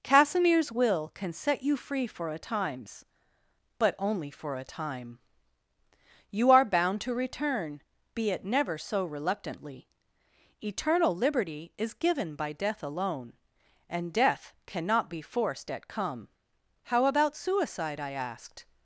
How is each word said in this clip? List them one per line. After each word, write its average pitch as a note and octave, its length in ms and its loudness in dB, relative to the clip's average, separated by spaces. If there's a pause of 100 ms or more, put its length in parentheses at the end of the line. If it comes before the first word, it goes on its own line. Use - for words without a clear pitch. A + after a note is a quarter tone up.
Casimir's E4 680 6
will G#3+ 420 2
can - 180 -6
set C#4 320 -2
you C#4 140 0
free C4 300 -4
for E3 220 -6
a D#3 100 -6
times, D3 640 -6 (720)
but G#3 220 4
only F#3+ 320 -2
for C#3+ 240 -6
a C3 80 -6
time. B2+ 560 -8 (1080)
You A#3 220 4
are C4 140 8
bound F#3 360 2
to B3 120 -4
return, A#3 680 -4 (340)
be A3 160 0
it F3 120 -4
never G#3+ 340 0
so F#3+ 280 -2
reluctantly. D3 800 -6 (760)
Eternal C4 520 2
liberty F3 600 -2
is G#3+ 160 -4
given C#4 420 0
by D3+ 180 -4
Death G3+ 300 -2
alone, D3 500 -4 (560)
and F3 240 -4
Death - 400 2 (120)
cannot F#3+ 440 -2
be E3 120 -8
forced F#3 480 -4
at C3+ 180 -8
come." C#3+ 420 -6 (540)
"How B3 220 2
about D4 300 2
suicide?" F#3 640 -2
I C#3+ 120 -4
asked. B2+ 540 -8 (200)